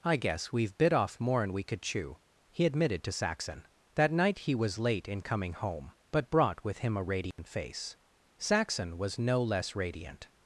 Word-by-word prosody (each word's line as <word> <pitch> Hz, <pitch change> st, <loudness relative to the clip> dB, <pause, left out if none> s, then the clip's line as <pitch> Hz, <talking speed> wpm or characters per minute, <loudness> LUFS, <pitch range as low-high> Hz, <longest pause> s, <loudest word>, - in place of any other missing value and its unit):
"I 170 Hz, -1 st, +4 dB
guess 90 Hz, -, -1 dB
we've 115 Hz, -5 st, 0 dB
bit 165 Hz, +1 st, +7 dB
off 160 Hz, -, +2 dB
more'n 120 Hz, -5 st, +1 dB
we 100 Hz, -, -2 dB
could 95 Hz, -, -6 dB
chew," -, -, -3 dB, 0.3 s
he 170 Hz, -, +2 dB
admitted 155 Hz, -, +2 dB
to -, -, -3 dB
Saxon. -, -, -4 dB, 0.3 s
That 155 Hz, 0 st, +5 dB
night 185 Hz, +4 st, +4 dB
he 145 Hz, -4 st, 0 dB
was 110 Hz, -4 st, 0 dB
late 115 Hz, -5 st, +1 dB
in 100 Hz, 0 st, -5 dB
coming 95 Hz, -4 st, -3 dB
home, 80 Hz, -, -6 dB, 0.2 s
but 155 Hz, -1 st, 0 dB
brought 160 Hz, -6 st, +4 dB
with 105 Hz, -2 st, -4 dB
him 115 Hz, -5 st, -1 dB
a 95 Hz, -, -1 dB
radiant 95 Hz, -2 st, -4 dB
face. -, -, -6 dB, 0.4 s
Saxon 210 Hz, -, +2 dB
was 100 Hz, +1 st, -3 dB
no 125 Hz, +1 st, +3 dB
less 100 Hz, -5 st, -1 dB
radiant. 90 Hz, -4 st, -6 dB
115 Hz, 190 wpm, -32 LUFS, 95-155 Hz, 0.4 s, bit